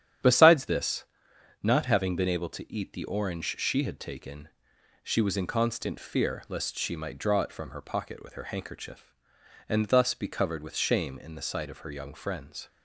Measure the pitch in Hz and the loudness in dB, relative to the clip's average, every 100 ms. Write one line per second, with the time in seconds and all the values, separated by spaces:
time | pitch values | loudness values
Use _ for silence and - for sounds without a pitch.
0 | _ _ 123 - 160 156 - 80 - - | _ _ 4 10 10 10 4 -2 -2 -8
1 | - _ _ - - _ 104 131 139 104 | -12 _ _ -20 -20 _ 2 2 4 2
2 | 92 90 92 87 85 - - 107 95 - | 2 0 0 0 -4 -8 -6 -6 -6 -6
3 | - 104 98 85 82 - - 131 120 73 | -4 -2 -2 -2 -6 -4 -2 0 -2 -6
4 | - 69 69 73 76 _ _ _ _ _ | -10 -10 -10 -12 -14 _ _ _ _ _
5 | - - 101 95 90 117 117 - 107 69 | -2 2 2 0 0 2 0 0 -6 -6
6 | - 135 85 65 - 90 - - - 82 | -4 0 0 -2 -6 -6 -6 -6 -4 -4
7 | 78 69 107 101 85 - 73 73 - 101 | -6 -4 2 2 0 -6 -8 -10 -6 -6
8 | - - - - - 95 - - - - | -6 -12 -12 -10 -6 -6 -6 -12 -12 -14
9 | - _ _ _ - - - 110 107 127 | -20 _ _ _ -20 -20 -2 0 4 4
10 | 120 - 98 - 92 80 76 - - 113 | 4 -2 -6 -2 -2 -2 -6 -4 0 0
11 | 76 67 - 78 - 87 73 69 80 71 | 0 -8 -12 -8 -6 -6 -6 -10 -10 -8
12 | 69 - 104 87 71 - - _ | -10 -6 -6 -6 -8 -14 -16 _